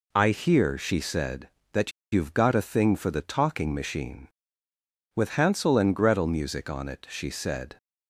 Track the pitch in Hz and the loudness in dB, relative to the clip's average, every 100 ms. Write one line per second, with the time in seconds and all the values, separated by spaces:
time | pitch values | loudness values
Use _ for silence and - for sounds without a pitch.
0 | _ 101 107 104 - 160 80 69 - 85 | _ 2 2 2 4 4 4 0 -2 -2
1 | - 90 67 67 - _ _ 104 107 - | -2 -4 -4 -6 -12 _ _ -4 -4 -6
2 | _ 98 76 - 117 117 - 120 107 95 | _ 0 0 2 2 2 0 2 2 2
3 | 95 76 - - 151 - 78 71 69 78 | 0 -4 -4 -2 -2 0 -4 -4 -6 -6
4 | 64 64 65 _ _ _ _ _ _ _ | -8 -12 -20 _ _ _ _ _ _ _
5 | _ - 107 - 165 202 170 127 98 95 | _ -2 -2 2 0 2 2 4 2 4
6 | 110 98 82 80 71 69 71 69 69 65 | 2 2 0 -2 -2 -6 -8 -8 -8 -12
7 | - - 71 - - 65 64 - _ _ | -12 -10 -8 -6 -6 -6 -10 -18 _ _